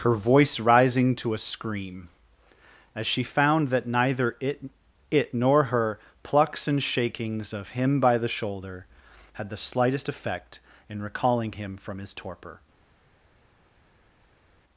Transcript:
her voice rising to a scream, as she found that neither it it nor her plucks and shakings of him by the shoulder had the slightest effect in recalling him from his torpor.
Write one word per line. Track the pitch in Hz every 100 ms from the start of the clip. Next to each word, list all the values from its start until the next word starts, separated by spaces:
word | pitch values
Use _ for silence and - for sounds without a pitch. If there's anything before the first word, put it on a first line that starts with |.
her | 120
voice | 113 104 135 143 -
rising | 110 120 131 123 127
to | 120 120
a | 107
scream, | - - 117 101 95 92 85 _ _ _ _ _ - - _
as | 110
she | 110 -
found | 123 - 147 160 139
that | 123 120
neither | 120 127 131 120 -
it | 131 143 135 _ _ _ _
it | 151 117
nor | 120 127 147
her | 127 120 110 104 - _
plucks | - 139 156 - -
and | 143
shakings | - - 120 - 113 110 104
of | 104 98
him | 123 131 143
by | 127 120
the | 117
shoulder | - 107 98 95 92 - - _ - -
had | - 104
the | 104
slightest | - 127 123 139 -
effect | - - 90 _ - _ - _
in | 104
recalling | 104 - 123 120 113
him | 98 101 95
from | - 95
his | 98
torpor. | - 95 85 85 82 _ _ _ _ _ _ _ _ _ _ _ _ _ _ _ _ _ _ _ _ _